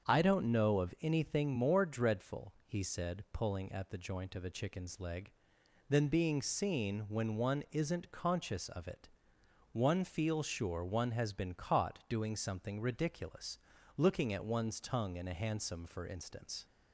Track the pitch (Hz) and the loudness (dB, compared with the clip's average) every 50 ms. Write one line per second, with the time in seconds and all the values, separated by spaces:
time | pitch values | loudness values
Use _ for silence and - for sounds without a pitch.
0 | _ - 120 147 170 190 196 190 - 117 117 113 107 107 104 95 90 87 - _ | _ 4 4 6 6 6 4 4 2 4 4 6 6 6 6 4 2 0 -4 _
1 | - 156 160 160 147 - - 151 147 147 135 127 120 139 180 196 196 160 139 120 | -2 2 2 2 0 2 0 0 2 2 2 2 4 4 4 4 2 2 0 2
2 | 120 113 107 95 - - - - - - - - _ _ - 104 95 - - - | 2 2 2 2 -2 -10 -10 -10 -10 -12 -18 -20 _ _ -4 -2 -2 -2 -2 -2
3 | 87 87 90 92 - _ - - 117 107 98 95 95 95 98 98 95 _ - 90 | -2 -2 -4 -6 -8 _ -4 -2 0 0 0 -2 -4 -4 -4 -6 -6 _ -8 -10
4 | 90 - 95 92 92 92 - 98 87 92 - - 107 98 - 95 90 90 - - | -6 -4 -4 -4 -4 -4 -6 -6 -6 -6 -6 -6 -8 -6 -6 -6 -8 -8 -8 -6
5 | 92 85 85 90 98 - _ _ _ _ _ _ _ _ _ _ _ _ 135 147 | -6 -4 -4 -6 -8 -10 _ _ _ _ _ _ _ _ _ _ _ _ 4 4
6 | 147 143 143 165 170 160 151 139 123 - - - 202 202 180 131 107 98 101 104 | 4 4 4 4 4 4 2 2 0 0 -2 0 0 2 2 2 2 0 0 -2
7 | 107 101 107 110 113 110 107 107 120 127 139 143 - - - 151 156 143 175 175 | -4 -2 0 0 0 2 2 2 2 2 2 0 -2 -2 -2 0 0 0 0 -4
8 | - - - - - 175 180 170 - - 110 87 - - - 90 87 87 - - | -4 -10 -14 -2 0 2 2 2 0 -2 -4 -4 -4 -6 -8 -8 -8 -8 -10 -10
9 | - - - _ _ _ _ _ - _ _ _ - _ - 113 123 143 170 185 | -16 -20 -20 _ _ _ _ _ -20 _ _ _ -20 _ -2 2 4 4 4 4
10 | 185 - - - 156 160 160 156 147 - - - 120 92 85 82 87 90 101 113 | 0 -2 -2 0 0 2 2 0 -2 -2 -2 -2 -2 -2 0 -2 -2 0 0 0
11 | 120 123 113 120 117 107 98 - 98 90 90 - - - 170 131 90 80 - - | 0 0 0 0 -2 -2 -2 -4 -4 -4 -4 -8 -2 2 2 2 2 2 -4 -12
12 | - _ 120 110 110 107 110 101 - - 95 90 - 101 101 104 110 127 120 - | -6 _ -2 -2 0 -2 -2 -4 -4 -4 -4 -4 -6 -6 -6 -2 -2 -4 -2 0
13 | 165 165 - - - 82 - - - - - - _ - - - - - - - | -2 -2 -2 -6 -10 -10 -10 -12 -12 -12 -12 -12 _ -20 -20 -20 -20 -12 0 4
14 | 147 190 190 - 151 113 98 92 95 107 113 117 113 113 107 - - - - 123 | 4 4 4 4 0 0 0 -2 0 0 0 0 0 0 -4 -6 -4 -2 0 0
15 | 107 95 87 87 87 92 90 80 110 110 107 104 - - 90 85 85 85 - 92 | 0 -2 -4 -4 -4 -4 -4 -2 -2 -2 -2 -2 -4 -6 -6 -8 -8 -10 -8 -8
16 | 87 87 90 90 - - - - - - - - - _ _ _ _ _ | -8 -6 -8 -8 -10 -10 -12 -14 -12 -10 -10 -10 -10 _ _ _ _ _